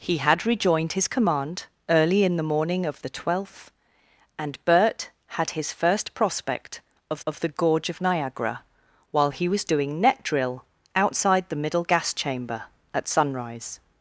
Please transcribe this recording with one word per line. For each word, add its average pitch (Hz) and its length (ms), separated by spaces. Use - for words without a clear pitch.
He 170 140
had 151 300
rejoined 165 460
his 190 140
command 165 600
early 170 360
in 180 120
the 156 140
morning 170 380
of - 160
the 135 60
twelfth, - 640
and 147 300
Bert 180 460
had 160 140
his 156 200
first - 440
prospect - 640
of 151 160
of 151 140
the 165 80
Gorge 160 420
of - 100
Niagara 135 640
while 147 180
he 175 180
was 202 160
doing 147 380
net 233 220
drill 127 420
outside 190 560
the 147 120
middle 170 200
gas - 320
chamber 123 480
at 143 120
sunrise. 127 720